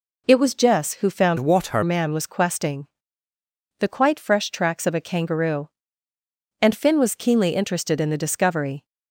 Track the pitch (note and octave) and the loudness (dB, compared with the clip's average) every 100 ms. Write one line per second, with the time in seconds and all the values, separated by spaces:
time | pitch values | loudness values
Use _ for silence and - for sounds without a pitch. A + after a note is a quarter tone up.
0 | _ _ - B3+ - - A#3+ F#3+ D3 - | _ _ 4 4 4 2 2 2 -2 -4
1 | G3 - F3+ E3 C#3 F#3 - A#2 E3+ F3 | -4 0 0 2 2 0 2 -2 0 0
2 | D#3 D#3 - - F3 - D#3 C#3 C#3+ _ | -2 -4 -6 -2 -2 -2 -6 -6 -14 _
3 | _ _ _ _ _ _ _ _ G3+ - | _ _ _ _ _ _ _ _ -6 0
4 | C#4 D4+ - G#3 - - E3+ E3 F3+ E3+ | 0 0 0 0 0 -4 -4 -2 -4 -4
5 | - F3 E3 D#3+ E3 D3 D3+ _ _ _ | -4 -4 -2 -2 -2 -2 -6 _ _ _
6 | _ _ _ _ _ _ A3 G#3+ C#4+ D#4 | _ _ _ _ _ _ 0 2 2 2
7 | A#3+ - A#3+ A#3+ F3+ E3+ G3+ F3 - D#3 | 0 0 0 2 2 0 -2 -6 -2 -2
8 | D3+ D#3 D#3+ - F#3 E3 C#3 C#3 _ _ | -2 -2 -4 0 0 0 -6 -8 _ _
9 | _ | _